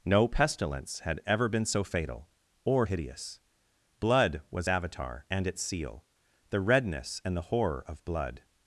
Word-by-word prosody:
No 100 +6 +7
pestilence 120 - 0
had - - -3
ever 110 +4 +4
been 110 0 0
so 105 -2 +2
fatal, 90 -4 -4 0.4
or 125 -2 +4
hideous. 85 - -6 0.6
Blood - - +4
was 90 0 -4
Avatar 80 -8 -2
and 95 0 0
its 90 - -2
seal, - - -4 0.5
the 100 - +1
redness 95 - +2
and 90 -1 -1
the 85 +1 -6
horror 100 - 0
of 80 +1 -12
blood. 85 -2 -5
95 Hz, 150 wpm, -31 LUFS, 80-110 Hz, 0.6 s, No